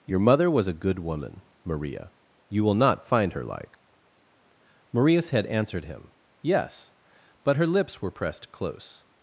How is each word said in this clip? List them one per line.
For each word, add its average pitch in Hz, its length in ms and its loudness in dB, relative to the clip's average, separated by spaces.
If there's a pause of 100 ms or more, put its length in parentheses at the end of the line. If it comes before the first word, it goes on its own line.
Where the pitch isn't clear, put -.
Your 92 140 0
mother 139 300 6
was 120 180 2
a 92 60 -2
good 90 260 -2
woman, 80 440 -8 (220)
Maria; 76 480 -6 (360)
you 104 160 0
will 104 100 4
not 120 320 2
find 104 280 0
her 64 120 -8
like." 50 320 -12 (1120)
Maria's 160 380 4
head 107 180 2
answered 107 380 -2
him 71 260 -14 (300)
"Yes," - 540 -2 (480)
but 143 140 2
her 165 100 2
lips 185 340 0
were 92 100 -4
pressed - 400 -8
close. - 540 -10 (180)